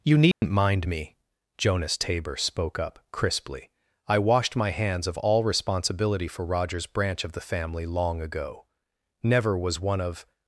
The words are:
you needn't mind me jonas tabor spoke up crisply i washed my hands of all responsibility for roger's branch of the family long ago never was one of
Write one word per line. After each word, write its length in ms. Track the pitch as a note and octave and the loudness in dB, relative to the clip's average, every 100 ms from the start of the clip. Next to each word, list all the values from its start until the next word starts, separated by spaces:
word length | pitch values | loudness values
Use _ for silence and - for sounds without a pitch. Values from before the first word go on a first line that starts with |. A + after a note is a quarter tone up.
you 140 | D3+ D3+ | 6 6
needn't 320 | D#3+ - F2 | 6 4 2
mind 380 | G2 G2 G2 | 4 4 2
me 320 | E2+ E2 D2+ _ _ _ _ - | 0 -4 -6 _ _ _ _ -2
jonas 400 | G#2+ F2+ D2+ - | 0 0 -2 -4
tabor 400 | - E2+ D#2+ C#2 | -2 -2 -4 -6
spoke 420 | - - E2 - | -4 -2 -4 -4
up 200 | D#2+ - _ | -6 -8 _
crisply 580 | - G2 - - C2+ - _ _ _ - | -2 -2 -2 -6 -12 -14 _ _ _ 0
i 100 | G#2 | 2
washed 380 | G#2 B2 A#2+ | 4 2 2
my 160 | B2+ G#2 | -2 -2
hands 360 | F2+ G#2+ F2+ F2 | 0 -2 -2 -4
of 100 | D#2+ | -2
all 260 | G#2 A2 | 2 2
responsibility 840 | A2+ - - F#2+ - F2+ G#2+ G2 E2+ | 2 0 0 -2 -2 -2 0 0 -4
for 160 | - | -6
roger's 420 | F2 F2+ F2+ F2 - | -4 -2 -2 -6 -6
branch 380 | - G2 F#2 | -2 -2 -2
of 80 | F2 | -6
the 80 | F2 | -10
family 440 | - F#2 E2 E2 | -6 -6 -4 -6
long 360 | E2 F2 F2 E2 | -4 -2 -2 -2
ago 440 | D#2+ D#2+ C#2 - _ _ _ _ _ _ | -6 -6 -8 -10 _ _ _ _ _ _
never 320 | A2+ B2 A2 F2+ | 2 4 2 0
was 220 | F2+ E2 | 0 -2
one 200 | G2 G2 | -2 -2
of 260 | F2 E2+ - _ | -2 -6 -16 _